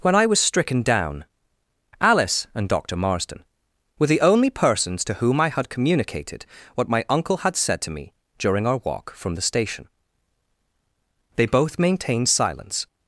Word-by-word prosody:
When 185 Hz, +1 st, +3 dB
I 210 Hz, +2 st, +6 dB
was 210 Hz, -2 st, +4 dB
stricken 140 Hz, -8 st, +2 dB
down, 85 Hz, -, -1 dB, 0.7 s
Alice -, -, +3 dB
and 105 Hz, -2 st, -4 dB
Doctor 90 Hz, -, -3 dB
Marsden 90 Hz, -1 st, -3 dB, 0.6 s
were 150 Hz, -, +3 dB
the 155 Hz, +1 st, +3 dB
only 220 Hz, +11 st, +5 dB
persons 90 Hz, -, 0 dB
to -, -, -4 dB
whom 125 Hz, +4 st, 0 dB
I 160 Hz, +1 st, +3 dB
had 135 Hz, -4 st, -4 dB
communicated 140 Hz, -, -3 dB, 0.3 s
what -, -, -3 dB
my 115 Hz, -1 st, 0 dB
uncle 165 Hz, +7 st, 0 dB
had 190 Hz, -1 st, -2 dB
said -, -, 0 dB
to 80 Hz, -, -5 dB
me 75 Hz, -3 st, -13 dB, 0.2 s
during 100 Hz, +3 st, 0 dB
our 125 Hz, +2 st, +1 dB
walk 115 Hz, -, -8 dB
from -, -, -6 dB
the 90 Hz, -, -9 dB
station. 110 Hz, +1 st, -2 dB, 1.5 s
They 115 Hz, -, +3 dB
both 150 Hz, +8 st, +1 dB
maintained 155 Hz, -9 st, +1 dB
silence -, -, 0 dB
125 Hz, 160 wpm, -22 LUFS, 100-170 Hz, 1.5 s, I